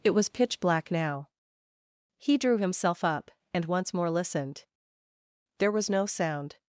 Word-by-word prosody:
It 220 - +6
was 210 -1 +3
pitch 245 0 0
black 165 -3 +1
now. 150 -5 -2 0.9
He 285 -1 +3
drew 250 -4 +3
himself 185 -3 0
up, 160 -4 0 0.2
and 175 -2 0
once 180 +2 -1
more 175 -2 0
listened. 165 -5 -2 0.9
There 200 +1 +4
was 210 -1 0
no 195 -1 +2
sound. 155 -7 -3
180 Hz, 150 wpm, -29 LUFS, 165-205 Hz, 0.9 s, It